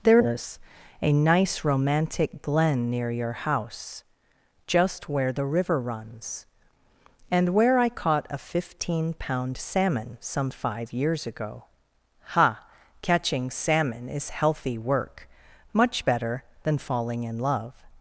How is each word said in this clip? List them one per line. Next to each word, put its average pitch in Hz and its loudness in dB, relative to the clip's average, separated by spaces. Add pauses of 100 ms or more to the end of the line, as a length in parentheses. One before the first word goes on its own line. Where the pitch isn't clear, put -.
There 226 6
is - -10 (440)
a 151 2
nice 160 4
romantic 147 0
glen 143 2
near 120 -2
your 117 -2
house - -6 (640)
just - 0
where 135 0
the 139 -2
river 160 2
runs, 113 -8 (880)
and 180 2
where 247 4
I 240 2
caught 160 0
a 143 -6
fifteen 165 -4
pound 127 -4
salmon 147 -2
some 135 -4
five 113 -6
years 147 -2
ago. 113 -10 (680)
Ha! 143 4 (420)
Catching 143 0
salmon 131 0
is 143 -6
healthy 151 0
work; 123 -2 (460)
much 233 2
better 120 0 (200)
than 156 2
falling 120 -4
in 113 -6
love. 127 -2 (280)